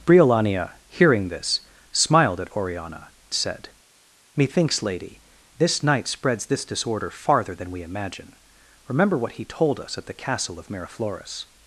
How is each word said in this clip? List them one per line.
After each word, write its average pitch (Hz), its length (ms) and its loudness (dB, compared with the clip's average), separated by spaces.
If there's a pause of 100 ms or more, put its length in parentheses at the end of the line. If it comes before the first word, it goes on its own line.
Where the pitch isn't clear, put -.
Briolania 113 640 6 (160)
hearing 120 400 4
this - 340 -4 (300)
smiled 139 480 2
at 92 160 -8
Oriana 87 540 -6 (240)
said, - 360 -4 (680)
Methinks 147 460 2
lady 95 400 -8 (380)
this 165 240 0
knight 143 240 2
spreads 120 400 -2
this - 180 -2
disorder 101 460 -4
farther 110 440 0
than 90 160 -10
we 90 120 -8
imagine! 95 520 -10 (520)
remember 175 300 2
what 117 160 -2
he 113 120 -10
told 147 340 0
us - 180 -10
at - 100 -12
the - 60 -10
castle 101 460 -6
of - 100 -18
Miraflores. 98 760 -8 (220)